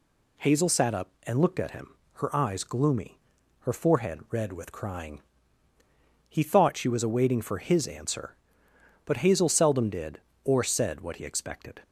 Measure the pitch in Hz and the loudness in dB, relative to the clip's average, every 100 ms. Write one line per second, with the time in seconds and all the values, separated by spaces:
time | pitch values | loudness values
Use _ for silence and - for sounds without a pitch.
0 | _ _ _ _ 139 147 175 - 123 104 | _ _ _ _ 2 2 2 2 2 0
1 | 95 _ - 123 175 - 87 - - _ | -8 _ -4 2 2 0 -6 -10 -16 _
2 | _ - 143 143 127 98 - 123 151 123 | _ -8 -2 0 0 -2 -6 0 0 0
3 | - - _ _ _ _ - - 165 151 | -4 -18 _ _ _ _ -6 0 2 2
4 | 104 80 - 113 107 87 82 - 104 90 | 0 -10 -8 -6 -6 -8 -12 -10 -8 -8
5 | 80 73 _ _ _ _ _ _ _ _ | -10 -14 _ _ _ _ _ _ _ _
6 | _ _ _ - 151 208 160 - 127 117 | _ _ _ -4 4 6 6 2 -2 0
7 | 113 120 127 123 - 98 - 175 - 76 | 0 2 2 0 -2 -8 0 0 0 -8
8 | 76 - - _ _ _ _ _ _ _ | -8 -8 -10 _ _ _ _ _ _ _
9 | - 147 185 196 165 - 160 131 110 95 | -4 2 4 4 2 4 4 4 0 -2
10 | 78 71 _ _ - 131 113 - 107 73 | -8 -12 _ _ 0 2 2 -2 -2 -4
11 | 85 82 73 - - 76 - - _ | -10 -10 -8 -8 -10 -14 -14 -18 _